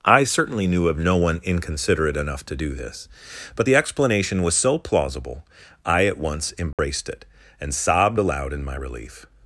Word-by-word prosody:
"I 140 - +8
certainly 125 -7 0
knew 90 -1 +1
of 80 -2 0
no 90 +3 +2
one 85 -1 +1
inconsiderate 80 -3 -1
enough 75 -2 -5
to - - -7
do 75 -3 -5
this, 65 - -12 0.5
but - - 0
the 130 +1 +5
explanation 105 -11 +2
was 85 -1 +2
so - - +4
plausible, 75 +7 -3 0.4
I 85 +4 +3
at 100 - -1
once 75 0 -4
embraced 80 -5 -4
it - - -12 0.3
and 70 0 -6
sobbed 105 +9 +3
aloud 70 -9 -1
in 70 -1 -7
my 70 0 -8
relief. 65 -3 -12
85 Hz, 180 wpm, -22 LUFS, 75-95 Hz, 0.5 s, I